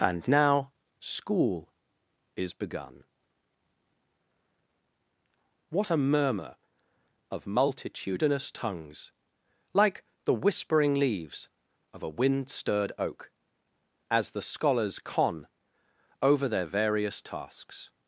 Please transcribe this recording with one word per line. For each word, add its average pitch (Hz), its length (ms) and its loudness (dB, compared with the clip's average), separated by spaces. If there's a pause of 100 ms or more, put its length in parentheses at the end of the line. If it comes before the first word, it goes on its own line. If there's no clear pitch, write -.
And 90 260 0
now 143 440 4 (280)
school 117 680 -2 (680)
is 92 180 -4
begun. 71 500 -8 (2750)
What 180 240 0
a 165 60 4
murmur 135 580 2 (760)
of 87 160 -8
multitudinous 131 1080 -2
tongues, 82 580 -8 (640)
like 202 320 2 (180)
the 139 100 2
whispering 147 600 2
leaves 110 540 -2 (440)
of 95 80 -12
a 82 80 -4
wind 131 400 2
stirred 104 480 -2
oak, - 320 -4 (800)
as 117 220 0
the 101 100 -6
scholars 120 580 0
con 90 500 -2 (760)
over 139 240 4
their 101 180 0
various 104 560 0
tasks! - 680 -12 (160)